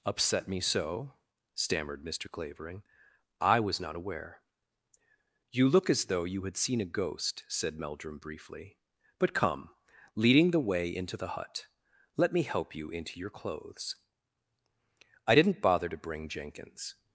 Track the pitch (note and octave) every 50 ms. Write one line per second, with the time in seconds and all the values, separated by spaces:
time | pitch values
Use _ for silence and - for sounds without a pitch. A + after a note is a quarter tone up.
0 | _ G2+ G#2 - - - G#2+ F#2 - - G2 F#2 F2 - - G#2 D#2+ D2+ E2+ A2
1 | C#3 C#3 - _ _ _ _ _ _ _ _ - - - F#2 D#2+ D2+ D2 C#2+ C#2
2 | D#2 E2 D#2 - - - - E2+ E2 C#2+ D2 - D#2 E2 F2+ G2+ - _ _ _
3 | - _ _ _ _ _ _ _ F2+ F#2+ G#2+ A#2+ A2 G2 F2 F#2 F2+ D#2+ D2+ F2
4 | F2 G2+ F2 D#2 D#2+ E2 F2 - _ _ _ _ _ _ _ _ _ _ _ _
5 | _ _ _ _ _ _ _ _ _ _ - B2 C3 C3+ D3 F#3 F#3 - C#3+ -
6 | - - F#2+ F2 E2+ F2+ F#2+ G2 F#2 F#2+ F2+ - - - B2+ A#2 G2+ F2 E2+ G#2
7 | F#2+ D#2 - - - - - - - _ - - - E2 D#2 D#2+ D#2+ D2 D2 C#2
8 | - D#2 D2+ C#2+ - D#2+ D#2 D#2 - - D#2+ D#2+ D#2+ F#2 _ _ _ _ _ _
9 | _ _ _ _ F#3 F3+ - - - F2+ D2 C2+ - - _ _ _ _ _ -
10 | - - _ G#2+ A2 A#2 B2+ D3 E3+ F3+ E3+ E3 C3 G2+ F#2 F2 F2 F2 F2+ F#2
11 | F#2 F2 - G2 F#2 F2 - - - - _ - - _ _ _ _ _ _ _
12 | _ _ _ - F3 E3+ F3 F3 C#3+ - - F#2 D#2 - - D#2 D#2 - - E2+
13 | E2 - - F2 F2+ G#2 - - - G#2 D#2+ - - - - - - - - _
14 | _ _ _ _ _ _ _ _ _ _ _ _ _ _ _ _ _ _ _ _
15 | - _ _ _ _ - A#2 C#3+ E3 G3+ F#3 - - G2 F2+ E2+ F2 E2+ - D#2
16 | - E2 D#2+ D#2 D#2 D2+ - - C#2+ D2 - - - - _ - - - - _
17 | _ _